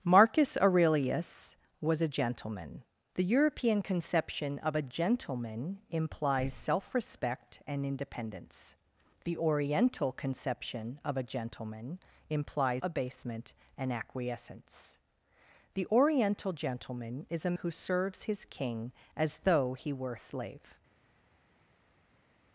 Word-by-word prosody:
Marcus 220 - +8
Aurelius 165 -5 +4 0.2
was 160 +1 +1
a 165 - +4
gentleman. 110 - -3 0.3
The 180 - +1
European 235 -1 +4
conception 165 -6 0
of 155 0 -1
a 155 - +3
gentleman 135 - -2
implies 140 -5 0
self 195 - -1
respect 130 - -3
and 140 -1 -2
independence; 125 -8 -7 0.5
the 170 -1 -2
Oriental 150 - +3
conception 130 -2 -5
of 145 - -1
a 130 - 0
gentleman 115 +4 -7 0.3
implies 140 -4 0
abasement 125 -8 -4 0.2
and 130 -2 -2
acquiescence. 120 0 -7 0.8
The 190 -2 -1
Oriental 230 -6 +5
gentleman 125 -3 -5
is 170 0 -4
a 175 0 +1
who 170 - -2
serves 185 +3 -1
his 210 -1 -3
king 120 -2 -5 0.2
as 155 -1 0
though 145 -9 +5
he 145 +2 -4
were 130 -2 -5
slave. - - -9
145 Hz, 105 wpm, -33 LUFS, 125-180 Hz, 0.8 s, Marcus